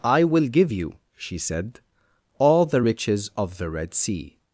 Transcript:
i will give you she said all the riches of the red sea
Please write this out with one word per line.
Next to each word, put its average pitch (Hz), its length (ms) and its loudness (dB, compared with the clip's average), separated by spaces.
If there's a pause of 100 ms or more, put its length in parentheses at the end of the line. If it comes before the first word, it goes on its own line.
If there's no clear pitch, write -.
i 135 200 4
will 160 240 2
give 147 260 2
you 87 240 -6 (200)
she - 240 -12
said 87 420 -6 (560)
all 160 300 4
the 131 160 2
riches 113 560 -2
of 90 220 -6
the 87 100 -6
red 80 260 -8
sea - 420 -6 (160)